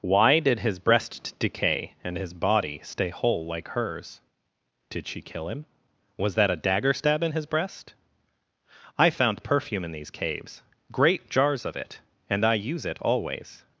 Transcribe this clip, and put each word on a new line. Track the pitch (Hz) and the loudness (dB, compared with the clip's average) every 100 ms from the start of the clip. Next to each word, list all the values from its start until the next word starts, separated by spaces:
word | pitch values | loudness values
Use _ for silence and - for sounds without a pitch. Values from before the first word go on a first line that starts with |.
Why | 92 98 113 156 | 4 6 8 6
did | 143 113 | 4 2
his | 107 90 | 0 0
breast | 113 117 - - - - | 4 4 2 -12 -12 -4
decay | 107 - 90 73 - _ | -4 0 0 0 -4 _
and | 92 90 | -6 -4
his | 90 | -6
body | 87 92 107 80 73 | 0 2 2 2 -8
stay | - - 92 | -12 -4 -4
whole | - 120 98 | 0 0 0
like | 82 82 - | -4 -6 -6
hers? | 123 110 82 82 - _ _ _ _ _ _ _ | -6 -4 -6 -12 -20 _ _ _ _ _ _ _
Did | 87 80 | -8 -6
she | - | -10
kill | - 85 80 | -10 -8 -6
him? | 127 156 _ _ _ _ - | -8 -12 _ _ _ _ -4
Was | 101 | 0
that | 92 101 | 2 2
a | |
dagger | 85 98 95 135 | 2 0 2 0
stab | 135 147 151 | 0 0 0
in | 165 | -2
his | 151 | -4
breast? | 147 156 190 - - _ _ _ _ _ _ _ _ - - - | -2 -4 -4 -10 -20 _ _ _ _ _ _ _ _ -20 -12 2
I | 165 | 2
found | - 120 104 | 4 0 0
perfume | - 143 - 98 | 0 0 0 -4
in | 85 | -4
these | 80 76 | -8 -12
caves | - 82 78 - - _ _ _ | -6 -6 -6 -10 -20 _ _ _
great | - 147 170 - | 2 2 2 -2
jars | 135 143 139 | 0 2 0
of | 85 | -4
it, | 73 - - _ _ _ | -6 -10 -14 _ _ _
and | 101 | 2
I | 113 | 2
use | 110 107 165 | 2 -2 -4
it | 95 - | -6 -4
always. | 107 120 80 67 - - _ _ | 0 0 -2 -8 -12 -20 _ _